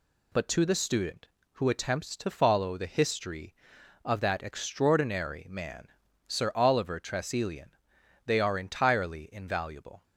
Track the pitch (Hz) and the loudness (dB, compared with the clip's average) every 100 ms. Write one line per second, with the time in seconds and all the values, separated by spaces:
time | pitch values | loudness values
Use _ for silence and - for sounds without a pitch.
0 | _ _ _ 120 - - 165 185 - 120 | _ _ _ -2 0 2 2 0 0 0
1 | 87 - - _ _ - 131 - - 135 | 0 -6 -20 _ _ -2 0 0 0 -2
2 | - - 190 - 127 104 95 90 92 - | -4 -8 -8 4 6 6 2 -4 -4 2
3 | 147 - 92 80 76 _ - - - _ | 2 0 -8 -10 -12 _ -20 -20 -20 _
4 | - 110 107 95 - - - - 139 160 | -4 0 2 0 -4 -8 -10 2 4 4
5 | 135 95 78 78 90 92 80 65 58 _ | 2 -2 -4 -8 -10 -8 -8 -10 -16 _
6 | _ _ _ - 113 - 123 131 87 82 | _ _ _ -4 -2 2 4 4 0 -8
7 | - 95 - 123 107 76 85 _ _ _ | -6 -6 -4 -2 -2 -6 -14 _ _ _
8 | _ _ - 110 104 98 95 - 131 120 | _ _ 0 2 2 0 -6 2 4 4
9 | 87 80 78 107 92 87 80 71 - 95 | 0 -6 -12 -14 -4 -4 -4 -10 -16 -20
10 | _ | _